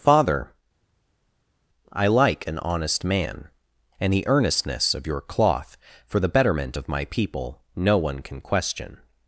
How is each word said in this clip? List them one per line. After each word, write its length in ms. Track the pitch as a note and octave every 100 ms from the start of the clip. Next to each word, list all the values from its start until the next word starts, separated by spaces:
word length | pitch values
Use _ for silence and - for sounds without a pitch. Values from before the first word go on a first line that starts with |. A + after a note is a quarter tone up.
Father, 500 | - D3+ C#3+ C#2+ - _ _ _ _ _ _ _ _ _ _ _ _ _ _
I 140 | -
like 400 | G2+ A#2 C3+ D#2
an 140 | - D#2+
honest 440 | E2+ E2+ D#2 -
man, 440 | F2+ F#2+ D#2+ - - _ _ _ _ _
and 140 | F#2+
the 100 | G2 -
earnestness 680 | C#3+ G2 - - B1+ -
of 140 | - C#2+
your 120 | C#2+
cloth 560 | - - G#2+ B1 - - - -
for 140 | _ G#2
the 100 | F2
betterment 480 | B2+ B2 D#2 C2
of 140 | C#2+ -
my 160 | C#2+
people 560 | C#2 - G#2 C#2 B1 - _ -
no 200 | F#2 G#2
one 220 | D2+ C2+
can 220 | - C#2
question. 560 | - G2 - - - - _ _